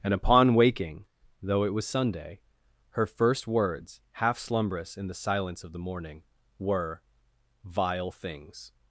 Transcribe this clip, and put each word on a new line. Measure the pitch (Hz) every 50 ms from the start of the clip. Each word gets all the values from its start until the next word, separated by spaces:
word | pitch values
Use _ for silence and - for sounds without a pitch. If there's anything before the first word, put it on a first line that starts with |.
| -
And | 101 98
upon | 92 - - 120 127 127 127 117
waking, | 113 117 127 123 - 90 80 76 76 - _ _ _ _ - _ _
though | 95 95 98 101 104
it | 101 101
was | 107 104
Sunday, | - - 131 131 120 90 80 78 80 - - _ _ _ _ _ _ _ _ _ _
her | _ 120 110
first | 101 _ - 117 117 135 - -
words, | 113 110 117 104 92 82 69 82 - - - _ _ _
half | - 113 117 120
slumbrous | - - - 117 113 107 101 92 98 95 - -
in | 101 98
the | 92 87
silence | - - 104 101 101 95 90 85 - -
of | 85
the | 80 90
morning, | 87 90 92 87 82 78 76 78 - _ _ _ _ _ _ _
were, | 98 98 98 92 85 80 80 - _ _ _ _ _ _ _ _ _ _ _ _ -
"Vile | 95 85 101 95 90 90 92 90 90
Things!" | - _ - 90 78 73 82 80 - - - - _ _ _ _